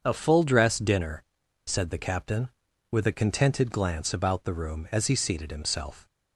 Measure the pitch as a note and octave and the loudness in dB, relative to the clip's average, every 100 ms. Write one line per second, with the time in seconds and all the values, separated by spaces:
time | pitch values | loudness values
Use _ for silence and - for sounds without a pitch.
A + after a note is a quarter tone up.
0 | - A#2 - E3 D#3 B2 A2+ - G#2+ G2 | -2 -2 4 4 6 6 6 2 2 2
1 | D#2+ D2+ _ _ _ _ - - F2 E2 | 0 -8 _ _ _ _ -6 -4 -2 -4
2 | - F2+ - G#2+ B2+ _ _ _ _ A2+ | -4 -6 -4 -4 -4 _ _ _ _ 0
3 | G#2+ - G#2+ - C#3 C3+ B2 - F#2 D#2+ | 0 2 0 4 2 2 0 0 -2 -2
4 | - F#2+ F#2+ F#2 - E2 D#2 D#2 D#2+ G#2+ | -4 -2 0 0 -4 -6 -6 -6 -4 -2
5 | - C3+ - E2 D2+ D2 - - - - | 0 0 0 -4 -6 -8 -6 -6 -8 -14
6 | _ _ _ | _ _ _